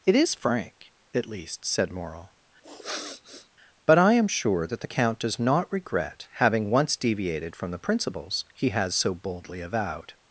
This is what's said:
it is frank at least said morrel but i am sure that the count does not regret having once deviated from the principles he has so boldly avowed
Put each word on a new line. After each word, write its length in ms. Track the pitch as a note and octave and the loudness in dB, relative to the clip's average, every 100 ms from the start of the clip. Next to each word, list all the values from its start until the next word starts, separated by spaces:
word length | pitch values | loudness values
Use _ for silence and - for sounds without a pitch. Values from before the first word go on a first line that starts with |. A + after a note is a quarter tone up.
it 120 | - | 4
is 180 | A3+ E4+ | 4 2
frank 580 | - - A#2 - _ - _ _ | 0 0 0 -2 _ -20 _ _
at 140 | A#2+ - | -4 -2
least 360 | G#2 E2 - | -10 -10 -10
said 280 | - - F2+ | -4 0 -2
morrel 400 | F2+ E2 E2 F2+ _ _ _ - - - - - - - - _ _ - _ - | -2 -8 -10 -16 _ _ _ -20 -16 -10 -10 -10 -14 -18 -20 _ _ -20 _ 6
but 120 | D#3+ | 8
i 160 | F#3+ | 8
am 120 | A#3+ G#3 | 6 2
sure 400 | - A2+ F2+ E2 | 0 0 0 0
that 140 | - | -6
the 120 | - | -4
count 280 | - A#2 A2+ | 0 0 0
does 180 | A#2 - | -4 0
not 340 | B2 D3+ - | 2 2 0
regret 560 | G3 - F#2 D2+ - - | -6 -2 -2 -2 -10 -18
having 380 | - A#2+ A2 G#2 | 2 2 2 2
once 260 | B2 D3+ - | 2 2 0
deviated 580 | A#2+ G#2 F#2 D#2 E2+ | 0 0 -2 -4 -6
from 140 | - F#2 | -8 -8
the 100 | F2 | -6
principles 680 | - A3+ - F#2 D#2 - - | -2 -2 -2 -8 -6 -8 -8
he 140 | - C3 | -4 -2
has 260 | G#2 F#2 | 0 0
so 180 | - G#2 | 0 -2
boldly 480 | F2+ G2 F2+ F2 F2+ | -2 -6 -8 -10 -10
avowed 540 | F2 A2+ F#2+ D2+ - - _ | -4 -4 -4 -6 -12 -20 _